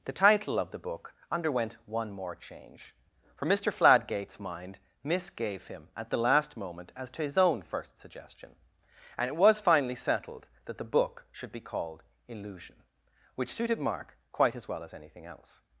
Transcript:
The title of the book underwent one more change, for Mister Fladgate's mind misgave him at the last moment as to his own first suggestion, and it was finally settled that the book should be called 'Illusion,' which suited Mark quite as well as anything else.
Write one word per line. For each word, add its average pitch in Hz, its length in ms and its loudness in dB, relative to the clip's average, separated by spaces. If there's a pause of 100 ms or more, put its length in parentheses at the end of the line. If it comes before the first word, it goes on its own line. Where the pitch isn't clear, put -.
The 202 320 6
title 135 200 -2
of 92 140 -2
the 101 80 -8
book 85 340 -8 (180)
underwent 135 540 -2
one 110 260 -4
more 95 240 -8
change, 73 600 -18 (400)
for - 100 -6
Mister 196 240 2
Fladgate's 113 680 6
mind 92 400 -8 (240)
misgave 135 640 -4
him 82 280 -12
at 113 140 -8
the 127 80 0
last 127 400 2
moment 90 380 -8
as 127 160 -10
to - 100 -8
his 143 160 -2
own 170 240 4
first - 380 -8
suggestion, - 560 -16 (600)
and 123 120 -2
it 135 80 -6
was 208 240 6
finally 143 340 4
settled - 560 -4 (160)
that 113 140 -10
the 117 140 -6
book - 380 0
should - 200 -12
be 117 100 -10
called 82 420 -8 (240)
'Illusion,' 101 540 -12 (540)
which 127 180 -2
suited 226 240 0
Mark 107 400 -4 (140)
quite 127 240 2
as 120 120 -10
well 85 140 -4
as 82 100 -12
anything 80 360 -14
else. - 340 -16 (200)